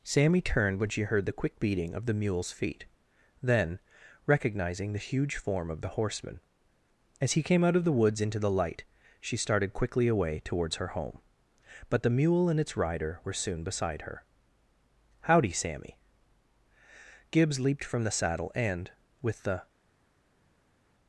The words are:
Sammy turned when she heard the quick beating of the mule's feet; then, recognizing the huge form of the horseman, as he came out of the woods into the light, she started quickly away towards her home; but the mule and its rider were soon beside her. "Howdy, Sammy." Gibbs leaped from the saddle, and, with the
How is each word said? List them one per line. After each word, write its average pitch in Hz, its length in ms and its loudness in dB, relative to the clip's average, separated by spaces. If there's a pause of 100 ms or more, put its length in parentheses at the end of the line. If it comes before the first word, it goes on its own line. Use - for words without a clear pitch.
Sammy 160 380 4
turned 98 380 2
when 104 100 0
she 107 120 -2
heard 104 240 2
the 104 80 -2
quick - 280 -4
beating 92 340 0
of 110 120 -6
the 113 80 0
mule's 101 400 -2
feet; - 320 -6 (560)
then, 104 380 2 (460)
recognizing 104 680 0
the 101 120 -4
huge 139 300 -2
form 90 340 -4
of 80 120 -6
the - 140 -8
horseman, - 440 -4 (800)
as 131 140 0
he 156 100 2
came 175 220 4
out 175 100 4
of 175 80 4
the 170 80 2
woods 107 300 4
into 107 180 -2
the 101 120 2
light, 87 340 -2 (340)
she - 160 -6
started 101 380 0
quickly 120 340 0
away 85 320 0
towards 85 380 -2
her 90 180 -6
home; 71 240 -8 (680)
but 120 160 0
the 120 100 2
mule 175 340 4
and 156 120 2
its - 160 -4
rider 82 480 -2
were 98 100 -6
soon 82 300 -4
beside 85 380 -4
her. - 220 -14 (960)
"Howdy, 151 320 4
Sammy." - 440 -8 (1300)
Gibbs 156 300 4
leaped 139 240 0
from 120 180 -2
the 107 80 0
saddle, 85 420 -2
and, 98 380 -2 (300)
with 113 240 -4
the 95 180 -2 (1500)